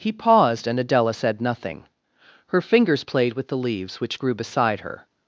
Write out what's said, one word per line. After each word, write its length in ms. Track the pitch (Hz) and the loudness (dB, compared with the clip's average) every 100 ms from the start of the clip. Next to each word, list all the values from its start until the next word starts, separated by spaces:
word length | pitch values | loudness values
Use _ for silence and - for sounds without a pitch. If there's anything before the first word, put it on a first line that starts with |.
He 100 | 220 | -6
paused, 540 | 220 233 226 139 117 | -4 4 6 4 0
and 140 | 117 120 | -2 -4
Adela 340 | 123 135 113 | 2 2 2
said 300 | 110 120 107 | 0 -2 -2
nothing. 420 | 123 117 95 76 - _ _ _ _ _ _ | -4 -4 -8 -12 -18 _ _ _ _ _ _
Her 140 | 180 | -2
fingers 420 | - 233 214 139 | 2 2 4 0
played 320 | - 135 123 | 0 0 0
with 160 | 117 127 | -2 -6
the 80 | 131 | -4
leaves 420 | 123 104 92 - | -4 -4 -8 -8
which 220 | 117 - | -8 -4
grew 160 | 131 | -4
beside 460 | 110 113 - 117 104 | -4 -4 0 0 -2
her. 260 | 87 - _ _ | -8 -16 _ _